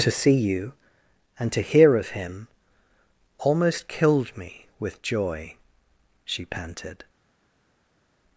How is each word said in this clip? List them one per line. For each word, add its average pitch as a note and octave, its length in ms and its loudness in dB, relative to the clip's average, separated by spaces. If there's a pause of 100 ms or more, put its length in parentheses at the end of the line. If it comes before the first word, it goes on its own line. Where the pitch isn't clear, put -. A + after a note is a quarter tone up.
To - 80 2
see C3+ 320 4
you G2 320 -2 (640)
and A#2+ 140 -2
to - 80 -2
hear D3 340 6
of G#2 260 -2
him F#2+ 280 -12 (920)
almost E3 500 0
killed D3+ 480 2
me - 280 -16 (140)
with G2+ 220 -8
joy," E2+ 540 -4 (680)
she - 220 -10
panted. E2+ 580 -12 (1300)